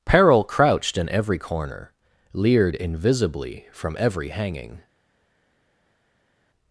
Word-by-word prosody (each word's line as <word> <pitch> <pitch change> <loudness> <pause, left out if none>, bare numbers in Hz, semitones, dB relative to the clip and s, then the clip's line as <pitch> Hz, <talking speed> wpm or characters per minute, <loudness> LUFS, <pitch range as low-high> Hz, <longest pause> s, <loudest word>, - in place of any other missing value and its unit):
Peril - - +6
crouched - - +2
in 85 - -2
every 105 -2 -1
corner, 80 -5 -9 0.4
leered 105 -3 +2
invisibly 90 - -3
from 80 -1 -8
every 90 -11 -2
hanging. 100 0 -9
90 Hz, 90 wpm, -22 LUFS, 80-110 Hz, 0.4 s, Peril